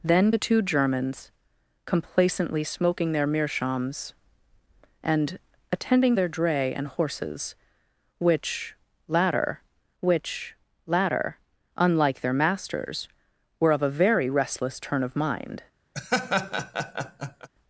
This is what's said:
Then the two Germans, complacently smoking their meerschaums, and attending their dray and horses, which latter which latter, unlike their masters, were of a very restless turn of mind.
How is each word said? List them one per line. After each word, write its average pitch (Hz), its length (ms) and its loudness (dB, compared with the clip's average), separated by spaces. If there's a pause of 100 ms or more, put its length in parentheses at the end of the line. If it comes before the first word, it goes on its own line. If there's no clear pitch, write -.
Then 180 280 4
the 220 80 2
two 226 240 2
Germans, 135 680 0 (540)
complacently 170 760 0
smoking 170 480 -2
their 147 160 0
meerschaums, 135 880 -4 (880)
and 156 340 0 (340)
attending 254 440 2
their 185 140 2
dray 156 460 0
and 139 120 -4
horses, 139 720 -4 (640)
which - 560 0 (320)
latter 160 540 0 (400)
which - 540 -2 (300)
latter, 170 520 0 (400)
unlike 160 420 4
their 127 140 -2
masters, 151 760 -2 (500)
were 160 140 4
of 143 100 2
a 139 80 0
very 160 380 2
restless 131 500 -2
turn 135 240 -2
of 127 140 -4
mind. 147 460 -4 (2000)